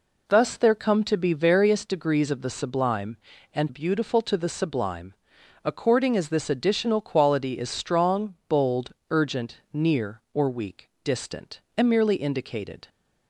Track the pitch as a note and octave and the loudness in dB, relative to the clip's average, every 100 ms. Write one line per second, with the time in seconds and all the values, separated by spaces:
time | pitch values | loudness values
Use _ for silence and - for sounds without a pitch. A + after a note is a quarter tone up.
0 | _ _ _ G#3 B3 - A#3 G#3+ - G#3+ | _ _ _ 4 4 2 2 4 2 0
1 | G#3 G3 F3+ D3+ E3+ F3+ G#3 G#3 - F#3 | 2 0 0 2 4 4 4 2 -2 -6
2 | D#3+ D3+ C#3+ C3 B2+ - C3 C3 B2+ G#2+ | 0 0 0 -2 -6 -6 -6 -2 0 -2
3 | G#2 A2+ - - _ D3 D3+ C3 E3 G3 | -6 -12 -20 -20 _ -4 -4 -4 -4 -2
4 | A3 A#3 A3+ F#3+ E3+ - E3+ C#3 G2+ E2+ | 0 -2 0 -2 -2 -4 -4 -2 -4 -4
5 | F2+ _ _ _ - _ B2+ - A3+ B3 | -12 _ _ _ -20 _ -8 -2 2 2
6 | B3+ A3+ D3+ D#3+ - C3 F3 G#3 A#3+ G#3+ | 2 0 0 -2 -2 0 0 0 -2 -2
7 | - D#3+ D3 C#3+ C3 B2 B2 - - E3+ | 0 2 4 2 -2 -6 -6 -8 -2 2
8 | F3+ G3 G#3+ F#3 _ D3+ C3 B2 B2 - | 2 0 -4 -12 _ 2 2 0 -6 -18
9 | _ D#3 D3 C3 A#2 - _ D3+ D#3+ C#3+ | _ 0 0 -2 -6 -12 _ -2 2 2
10 | G2+ A2 _ D3 C#3 A#2+ G2+ - _ _ | -2 -8 _ -2 -2 -2 -6 -8 _ _
11 | - B2 - - - - _ - A#3+ A3+ | -4 -4 -4 -12 -12 -20 _ 0 2 2
12 | A3 G3+ C#3+ C3 - A2 G2 - - _ | 2 0 -2 -4 -6 -8 -8 -14 -18 _
13 | _ _ | _ _